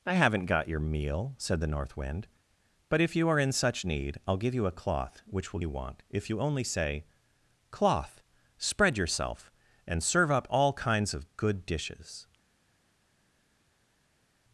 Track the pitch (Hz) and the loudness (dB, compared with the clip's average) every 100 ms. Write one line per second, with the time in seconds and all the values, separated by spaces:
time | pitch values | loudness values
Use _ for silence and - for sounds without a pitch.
0 | - 180 131 104 90 82 80 78 78 76 | 2 4 6 4 4 2 2 -2 0 0
1 | 73 76 127 131 - 90 78 73 69 - | 0 -2 -4 -8 -2 0 0 -2 -4 -6
2 | 69 82 - _ _ _ _ _ _ 156 | -6 -6 -8 _ _ _ _ _ _ 2
3 | 165 165 165 151 135 131 - - 92 73 | 2 2 4 4 2 2 0 0 -2 -2
4 | 69 73 - 95 120 123 98 - - 76 | -2 -6 -2 0 0 0 -2 -2 -2 -2
5 | 65 - - 95 - 92 85 69 65 76 | -2 -10 -6 -6 -4 -4 -4 -4 -8 -12
6 | _ 101 - 107 143 143 120 95 76 73 | _ -8 -4 -2 0 -2 -2 0 0 -2
7 | - _ _ _ _ _ _ - 202 110 | -8 _ _ _ _ _ _ 0 2 2
8 | 71 - _ _ _ _ - - 202 110 | -4 -16 _ _ _ _ -6 2 2 4
9 | 85 - 64 58 - _ _ _ - 82 | -2 -2 -4 -6 -16 _ _ _ -4 -2
10 | - 170 160 135 - 131 139 - 127 110 | 2 2 4 2 2 2 2 0 0 0
11 | 104 73 76 - 107 95 - 80 - - | 0 -4 -10 -2 -2 -2 -4 -4 -6 -12
12 | - - - _ _ _ _ _ _ _ | -16 -18 -20 _ _ _ _ _ _ _
13 | _ _ _ _ _ _ _ _ _ _ | _ _ _ _ _ _ _ _ _ _
14 | _ _ _ _ _ | _ _ _ _ _